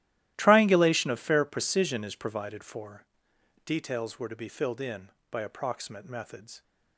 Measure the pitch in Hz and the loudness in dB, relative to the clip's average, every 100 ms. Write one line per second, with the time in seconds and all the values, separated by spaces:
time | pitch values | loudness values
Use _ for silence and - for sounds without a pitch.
0 | _ _ _ - - 214 214 180 170 165 | _ _ _ 2 8 8 8 6 6 4
1 | 151 117 - 151 143 127 - 190 175 120 | -2 -4 2 2 2 -4 -2 0 0 -2
2 | 104 - 113 104 104 104 - 117 107 101 | -8 -8 -6 -6 -8 -12 -14 -14 -14 -18
3 | _ _ _ _ _ _ - 156 - 123 | _ _ _ _ _ _ -6 -6 -4 -6
4 | 113 - 113 110 110 - 139 117 135 101 | -6 -8 -10 -8 -12 -4 -4 -4 -8 -8
5 | 95 _ _ 120 104 - 135 120 - 104 | -14 _ _ -8 -8 -6 -6 -6 -10 -14
6 | 98 120 107 110 110 - _ _ _ | -12 -12 -12 -16 -18 -20 _ _ _